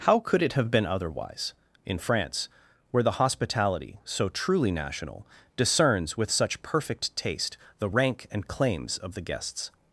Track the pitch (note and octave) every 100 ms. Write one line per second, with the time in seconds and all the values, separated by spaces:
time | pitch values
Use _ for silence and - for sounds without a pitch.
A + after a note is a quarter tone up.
0 | - A2+ - F3+ D3 C#3 A2+ A#2 F2+ F#2+
1 | E2+ C2 - - - - _ _ - F2+
2 | - A#2 D#2+ - - _ _ _ _ B2
3 | A#2 - C3 - A#2+ A#2 G2+ F2 C2 F#2+
4 | - - G2 - - F#3 A2+ E2 C#2+ -
5 | D2+ G1+ - - _ - A#2+ - D3+ G2+
6 | D#2+ - G#2+ - A#2 - - D#3 - A#2+
7 | - - - D#2 - - - _ G#2 A2
8 | C3+ A2+ - G#2+ - - C3 D#2+ A#1+ -
9 | F#2 F#2+ E2 D2 - - - _ _